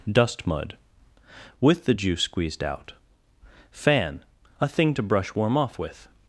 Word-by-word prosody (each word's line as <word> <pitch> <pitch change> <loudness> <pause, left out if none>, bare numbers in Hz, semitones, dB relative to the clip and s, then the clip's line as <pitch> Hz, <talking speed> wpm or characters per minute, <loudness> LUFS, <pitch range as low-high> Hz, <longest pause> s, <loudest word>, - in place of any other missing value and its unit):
Dust 120 0 +2
Mud 80 -5 -4 0.8
with 165 +5 +5
the 125 - +5
juice 95 -6 0
squeezed 80 -3 -2
out. - - -7 0.8
Fan - - +1 0.4
A 145 - +2
thing 155 0 +2
to 130 - -2
brush 100 -2 0
warm 110 +6 +1
off 145 -6 -1
with. - - -9
115 Hz, 145 wpm, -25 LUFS, 95-140 Hz, 0.8 s, with